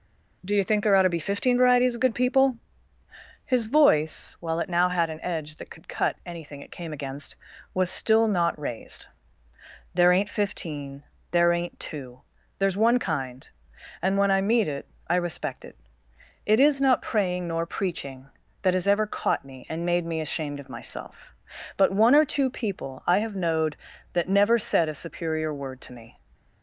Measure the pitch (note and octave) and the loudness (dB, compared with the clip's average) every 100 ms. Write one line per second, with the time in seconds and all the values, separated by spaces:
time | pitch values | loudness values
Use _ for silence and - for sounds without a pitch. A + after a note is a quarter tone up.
0 | _ _ _ _ F3+ G3+ F#3 G#3 G#3+ G3 | _ _ _ _ -2 0 2 0 4 4
1 | F#3 E3+ - G3+ B3+ B3 B3+ B3 B3 A#3 | 4 0 -2 0 2 4 4 4 2 2
2 | B3+ A#3 B3+ C4 C4+ A#3 _ _ _ _ | 0 2 2 4 2 0 _ _ _ _
3 | _ - - - _ B3 A3 C#4+ C#4 D3+ | _ -20 -20 -20 _ 0 2 6 6 4
4 | D#3 - - - E3 E3 F3 F3 F3+ F3+ | 0 -2 -4 -8 -4 -2 0 0 2 0
5 | E3 D#3 - E3 D3+ D3+ - - - - | -2 -2 -4 -4 -6 -12 -12 -14 -12 -2
6 | F3 - F3 E3+ D3+ C#3+ - - E3+ D3+ | -2 -2 -12 -12 -10 -12 -12 -10 -8 -6
7 | C3+ C#3 - - - - - F#3 F3+ - | -6 -4 -6 -8 -18 -20 -8 -2 0 0
8 | - A3 A3+ F#3 E3+ - C#3+ A2+ - - | 2 2 4 2 0 -2 -6 -6 -6 -6
9 | - _ _ _ _ _ - - - F3+ | -6 _ _ _ _ _ -20 -20 -8 2
10 | F3+ F#3 G#3 - G3+ - E3+ D3 C#3 C#3 | 4 4 0 -2 -2 -2 -6 -6 -8 -10
11 | _ _ _ E3+ F3 E3+ F3 _ - D3+ | _ _ _ 2 2 2 -2 _ -6 -6
12 | B2+ B2 _ _ _ _ G3 F#3 A3+ B3 | -8 -14 _ _ _ _ -2 2 2 2
13 | G3+ D3 B2+ B2 - _ _ - - - | 0 -2 -4 -12 -20 _ _ -20 -20 -4
14 | F#3+ G3 G3 F#3+ G3 A#3+ E3+ C#3 - _ | 0 2 2 2 2 2 0 -4 -8 _
15 | - F3+ F3 - C#3+ - - - _ _ | -2 -2 0 -2 -4 -6 -14 -16 _ _
16 | _ _ - _ - A3 C#4+ B3 C4+ B3+ | _ _ -20 _ -2 4 4 4 2 0
17 | - A3 F#3 F3+ F3 E3 E3 - F#3+ D#3+ | 0 -2 0 -2 -2 -4 -4 -2 -2 -2
18 | C#3 C3 C3+ _ _ _ F#3+ F3+ G3 G3+ | -8 -12 -18 _ _ _ 0 2 2 2
19 | G#3+ - G3 E3+ C#3 C3 - E3 F3 F3 | 0 -2 0 -2 -4 -14 -8 -4 0 0
20 | E3 D#3+ D#3 - D3+ C#3+ C3+ A#2+ - A#2 | 0 -4 -4 -4 -4 -6 -8 -6 -2 -4
21 | - - - _ _ - - - G3 G3 | -6 -18 -20 _ _ -16 -16 0 2 4
22 | A3+ C#4+ D4+ - C4+ - G#3 F#3 C3+ C3 | 4 4 4 0 0 0 -4 -4 -8 -6
23 | - F#3+ A3 G3 F3 D#3+ D#3 - - - | 0 0 0 -2 0 0 -2 -4 -20 -20
24 | _ F3 F3 G3 G3+ A#3 - F#3+ D#3 D3+ | _ -4 2 2 4 2 4 2 2 -2
25 | E3 - E3 D#3 D#3 C#3+ C3+ C3 - B2 | -4 -4 -4 -2 -2 -4 -6 -8 -12 -12
26 | A2+ _ _ _ _ _ | -16 _ _ _ _ _